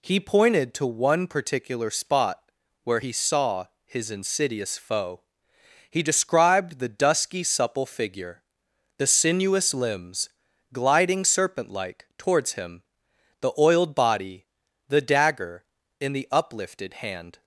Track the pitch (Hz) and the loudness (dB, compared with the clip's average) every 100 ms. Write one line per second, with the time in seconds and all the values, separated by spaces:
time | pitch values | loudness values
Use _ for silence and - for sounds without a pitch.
0 | - 190 196 208 233 196 127 - 135 113 | 0 -2 2 4 6 4 0 -2 -4 0
1 | 131 160 185 147 - 135 - 123 113 - | 2 2 0 -4 -4 -6 -4 -6 -4 -6
2 | - 139 107 - _ _ _ _ - 117 | 0 0 0 -4 _ _ _ _ -2 -2
3 | 123 - - 147 131 95 92 _ _ 123 | -2 -4 -2 0 0 -4 -8 _ _ -8
4 | 107 101 95 - 143 110 98 - - 107 | -8 -8 -8 -4 -2 -4 -8 -10 -4 -4
5 | 90 90 _ _ _ _ _ _ _ 165 | -4 -10 _ _ _ _ _ _ _ -4
6 | 160 156 - 170 170 190 180 131 123 104 | -2 -2 2 4 6 4 0 -8 -10 0
7 | 143 160 - 180 170 - 120 135 135 - | 2 2 -2 -6 -4 -2 -2 -2 -6 -4
8 | 110 95 90 87 _ _ _ _ _ _ | -6 -6 -12 -14 _ _ _ _ _ _
9 | 135 - 160 180 190 190 185 135 120 98 | 2 2 2 2 2 2 0 -2 -2 -2
10 | 87 95 - _ _ _ _ 123 127 156 | -8 -8 -10 _ _ _ _ -2 2 4
11 | 180 190 185 - 185 - 104 98 92 - | 2 0 0 0 0 -4 -10 -8 -8 -12
12 | _ - - 175 120 - 90 87 _ _ | _ -8 0 0 0 -8 -10 -12 _ _
13 | _ _ _ _ 131 - 156 170 170 143 | _ _ _ _ -4 4 4 6 2 2
14 | 117 107 95 92 _ _ _ _ _ 143 | 2 0 -4 -14 _ _ _ _ _ 0
15 | 139 139 151 151 87 87 _ _ _ _ | 2 4 4 0 -10 -10 _ _ _ _
16 | 139 139 - 143 165 113 92 - 95 - | -6 -6 0 0 0 -10 -10 -10 -12 -10
17 | 110 90 85 - | -10 -10 -14 -20